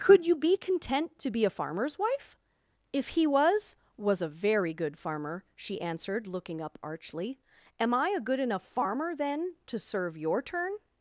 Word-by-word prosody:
"Could 385 -3 +10
you 345 0 +6
be 330 +5 +4
content 330 -4 -1
to 270 - -2
be 225 -2 +3
a 195 - +2
farmer's 220 - -3
wife?" 460 +5 -1 0.5
"If 275 +1 -2
he 330 -1 +5
was 315 +9 +4 0.2
was 205 -3 +2
a 170 - 0
very 180 +2 +2
good 160 -2 -4
farmer," 160 +2 -5
she 195 - -6
answered, 190 +6 -3
looking 180 -3 -7
up 155 -1 -9
archly. 165 - -6 0.4
"Am 230 +1 +3
I 255 +8 +4
a - - -1
good 265 +1 0
enough 200 -8 0
farmer, 310 - -1
then, 305 +4 -2
to 230 - -4
serve 180 -6 -2
your 160 +9 0
turn?" 360 +6 -3
230 Hz, 180 wpm, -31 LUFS, -, 0.5 s, Could